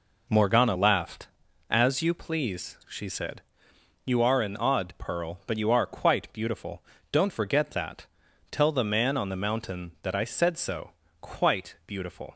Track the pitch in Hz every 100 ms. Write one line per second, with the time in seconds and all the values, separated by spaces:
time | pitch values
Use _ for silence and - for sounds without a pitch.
0 | _ _ _ 107 101 113 123 92 104 95
1 | 85 - - _ _ _ _ 113 127 131
2 | 165 170 - 160 123 90 - - _ -
3 | 101 - 87 - _ _ _ _ _ _
4 | - 120 120 131 104 101 120 127 90 -
5 | - 87 82 87 - 110 107 120 98 -
6 | 170 120 - - 113 110 87 85 _ -
7 | _ 147 196 - 101 143 151 185 160 -
8 | - _ _ _ _ - 151 143 104 107
9 | 123 143 98 92 101 113 - 90 87 -
10 | 95 98 98 - 175 165 - 85 - _
11 | _ _ - - 170 101 - - - 98
12 | 90 - 71